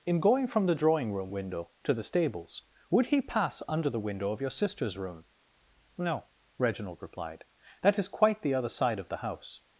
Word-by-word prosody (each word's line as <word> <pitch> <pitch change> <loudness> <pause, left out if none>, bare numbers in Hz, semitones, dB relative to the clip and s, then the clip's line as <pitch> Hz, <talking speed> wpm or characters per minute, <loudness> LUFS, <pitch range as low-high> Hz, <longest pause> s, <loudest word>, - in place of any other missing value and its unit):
"In 175 -1 +2
going 250 +9 +5
from 220 -4 +2
the 175 -2 +4
drawing 155 -7 +3
room 95 -1 -4
window 95 -4 -6
to - - +3
the 115 -4 -2
stables, 145 - -1 0.3
would 250 - +5
he 290 0 +4
pass 220 -7 0
under 155 -2 +1
the 115 - -3
window 100 -1 -3
of 105 - -5
your 135 -1 -1
sister's 200 - 0
room?" 90 -4 -8 0.7
"No," - - -2 0.3
Reginald - - -1
replied. 80 -1 -9 0.4
"That 200 +2 +5
is 200 -2 +3
quite 215 +1 +3
the 140 - +1
other 130 -3 0
side 120 -3 +2
of 95 - -9
the - - -4
house." - - -7
135 Hz, 195 wpm, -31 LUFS, -, 0.7 s, going